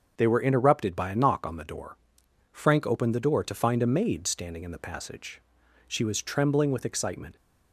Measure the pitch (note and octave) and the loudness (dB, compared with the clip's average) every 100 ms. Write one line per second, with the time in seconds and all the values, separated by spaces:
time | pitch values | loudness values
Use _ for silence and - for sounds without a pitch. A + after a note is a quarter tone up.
0 | _ - A#2 A#2 B2+ C3 C3+ D3+ G2 F2 | _ 0 2 4 2 4 4 4 0 -4
1 | F#2+ G2+ C3+ - D#2+ E2 C#2+ - - - | -4 2 2 2 -6 -10 -10 -12 -12 -18
2 | _ _ _ _ _ - D3+ D3+ A2 A2 | _ _ _ _ _ 0 4 4 2 0
3 | A#2 A#2 C#3 C3+ - - A#2 A#2+ A#2+ C#3+ | 0 0 2 0 -2 0 2 2 2 2
4 | A#3 D#2+ F#2 - F2 E2 F2 - - D#2+ | 0 -2 -4 -6 -6 -8 -8 -10 -10 -10
5 | - - - - _ _ _ _ _ - | -10 -12 -14 -18 _ _ _ _ _ -2
6 | A2 G2+ - - C#3+ C#3+ D3 B2+ A2+ - | -2 -2 -2 0 4 4 2 0 -2 -4
7 | G2+ F2+ D#2+ - _ _ _ | -4 -6 -14 -18 _ _ _